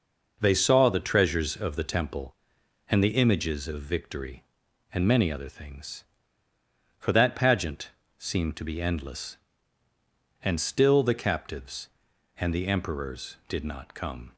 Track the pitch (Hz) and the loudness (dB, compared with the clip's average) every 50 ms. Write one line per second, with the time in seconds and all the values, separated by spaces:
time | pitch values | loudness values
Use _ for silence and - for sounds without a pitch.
0 | _ _ _ _ _ _ _ _ 107 101 95 90 - - 131 131 135 120 92 92 | _ _ _ _ _ _ _ _ 2 4 4 4 4 4 6 6 6 6 4 0
1 | - - - 107 95 82 80 85 78 73 - - 104 85 76 82 78 - - 87 | -2 2 4 4 4 4 2 -2 -2 -2 -4 -4 -6 -4 -4 -4 -6 -2 -2 -2
2 | 80 71 - 71 67 65 _ _ _ _ _ _ _ _ _ _ _ - 113 101 | -2 -2 -6 -10 -10 -10 _ _ _ _ _ _ _ _ _ _ _ 0 2 4
3 | 98 107 107 131 127 117 104 85 80 82 76 73 71 80 76 73 71 71 85 82 | 4 4 4 4 4 4 4 2 0 -4 -4 -4 -6 -8 -8 -8 -4 -4 -4 -4
4 | - _ - 69 67 65 65 - _ _ _ _ _ _ _ _ _ _ - 92 | -4 _ -8 -8 -8 -10 -12 -16 _ _ _ _ _ _ _ _ _ _ -2 0
5 | 90 101 127 127 101 82 76 69 69 67 - - 76 71 69 67 - - - - | 2 4 4 4 2 0 -2 -6 -8 -10 -12 -14 -14 -14 -14 -14 -14 -14 -16 -16
6 | _ _ _ _ _ _ _ _ _ _ _ _ _ _ _ _ _ _ _ _ | _ _ _ _ _ _ _ _ _ _ _ _ _ _ _ _ _ _ _ _
7 | - - 92 110 123 131 - - 127 131 123 95 90 78 73 - - - _ _ | -2 2 4 4 4 4 2 2 2 4 4 2 0 -6 -6 -8 -14 -16 _ _
8 | _ _ _ _ - - - 95 82 80 76 - 80 78 78 82 87 87 87 78 | _ _ _ _ -10 -4 -2 0 -2 -2 -4 -6 -6 -6 -4 -2 -2 -2 -2 -2
9 | 69 67 67 - - - - _ _ _ _ _ _ _ _ _ _ _ _ _ | -4 -8 -10 -10 -12 -12 -14 _ _ _ _ _ _ _ _ _ _ _ _ _
10 | _ _ _ _ _ _ _ _ - 101 87 78 - - - - 135 139 139 143 | _ _ _ _ _ _ _ _ -4 -2 -2 -2 -4 -4 2 4 4 6 6 6
11 | 127 120 117 - - 104 85 78 - - 78 69 67 - - - - _ _ _ | 4 2 0 0 0 -2 -2 -2 -4 -10 -12 -12 -12 -12 -16 -16 -16 _ _ _
12 | _ _ _ _ _ _ _ - 87 85 82 87 92 95 98 95 - - 78 71 | _ _ _ _ _ _ _ -4 -2 0 0 -2 0 0 -2 -2 -2 -4 -6 -6
13 | 71 67 65 65 - - - _ _ _ - 78 69 76 71 67 - _ - - | -6 -8 -8 -12 -14 -16 -18 _ _ _ -8 -6 -6 -6 -10 -10 -14 _ -10 -8
14 | 92 78 65 62 60 58 _ | -8 -8 -8 -10 -14 -16 _